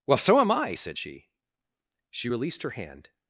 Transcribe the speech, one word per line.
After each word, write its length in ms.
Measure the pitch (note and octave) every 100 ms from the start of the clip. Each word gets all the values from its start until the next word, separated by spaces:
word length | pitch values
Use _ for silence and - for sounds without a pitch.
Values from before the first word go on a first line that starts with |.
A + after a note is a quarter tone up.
| -
"Well, 100 | C#3
so 220 | - C4
am 120 | G#3+
I," 240 | A#3 C#4+
said 240 | E2+ - -
she. 320 | - C#2 _ _ _ _ _ _ _ _ _
She 180 | - A#2+
released 360 | A#2+ D3 -
her 80 | C#3+
hand. 400 | - D#2+ C#2 - _